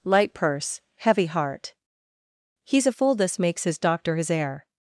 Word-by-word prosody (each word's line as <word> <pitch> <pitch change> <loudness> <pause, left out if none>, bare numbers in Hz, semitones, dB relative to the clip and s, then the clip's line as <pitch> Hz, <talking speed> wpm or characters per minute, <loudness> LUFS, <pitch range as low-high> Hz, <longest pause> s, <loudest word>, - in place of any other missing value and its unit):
Light 195 +2 +4
purse, 150 -4 -2
heavy 215 -5 +3
heart. 160 - -5 0.9
He's 275 -1 +2
a - - +5
fool 265 +1 +2
this 185 -3 0
makes 175 0 -1
his 165 -3 -1
doctor 165 -1 0
his 165 0 -2
heir. 145 -3 -2
170 Hz, 160 wpm, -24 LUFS, 160-205 Hz, 0.9 s, a